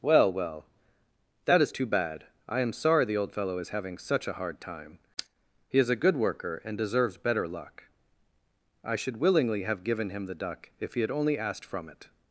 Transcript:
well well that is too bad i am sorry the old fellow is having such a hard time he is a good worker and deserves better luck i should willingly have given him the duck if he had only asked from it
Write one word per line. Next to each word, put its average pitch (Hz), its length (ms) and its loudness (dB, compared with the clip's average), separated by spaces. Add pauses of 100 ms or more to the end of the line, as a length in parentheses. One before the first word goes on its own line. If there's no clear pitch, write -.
well 135 300 8
well 85 340 -4 (800)
that 170 160 6
is 143 100 4
too - 160 -4
bad 87 400 -2 (220)
i 127 140 -2
am 120 120 0
sorry 160 320 2
the 104 120 0
old 101 160 -2
fellow 92 260 -2
is 87 100 -6
having 92 280 -6
such - 300 -2
a 104 60 -4
hard 85 280 -6
time 80 380 -12 (680)
he - 100 0
is 123 120 4
a 123 60 2
good 156 220 2
worker 92 460 -2
and 110 140 -6
deserves 110 400 0
better 110 300 0
luck 82 380 -12 (1000)
i 117 120 -2
should 113 220 -6
willingly 123 460 2
have 98 200 -4
given 107 260 0
him 101 160 -6
the 92 100 -6
duck 87 440 -8
if - 160 -6
he 123 60 0
had 110 100 0
only 147 260 0
asked 107 280 -6
from 82 240 -6
it - 220 -20 (220)